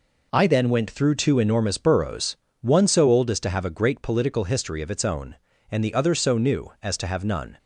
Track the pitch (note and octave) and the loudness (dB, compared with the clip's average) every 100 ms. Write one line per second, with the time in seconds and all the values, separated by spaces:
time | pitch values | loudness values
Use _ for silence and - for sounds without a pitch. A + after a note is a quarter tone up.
0 | _ _ _ C3+ F#3+ C3+ B2 A#2+ G#2+ - | _ _ _ 0 4 4 2 0 -2 -2
1 | C#3+ C#3+ - C3+ G#2+ A2+ G#2+ F#2+ D#3+ G#2 | 0 2 2 2 2 2 0 0 2 2
2 | C2+ A1 - - _ _ A#2 D#3+ G3+ - | 0 -6 -8 -10 _ _ 2 4 4 4
3 | C#3+ A#2+ A#2+ G#2 G2 F#2+ F2+ D#2+ A2+ C#3+ | 6 4 2 -2 -2 -4 -6 -2 -2 -2
4 | - A#2 C3 A#2+ F#2 C3 - D#2 D#2 G2+ | -4 -2 -2 -4 -4 -4 -4 -8 -6 -4
5 | G#2+ D2+ C2 - _ _ _ G#2+ A2 B2 | -4 -4 -8 -18 _ _ _ -4 -2 0
6 | D#3+ E3+ C#3 A#2 B2+ F#2 - _ G#2 - | 0 0 0 0 0 -2 -6 _ -8 -6
7 | F2 F#2 G2+ F2 A#1+ - | -4 -4 -2 -4 -6 -16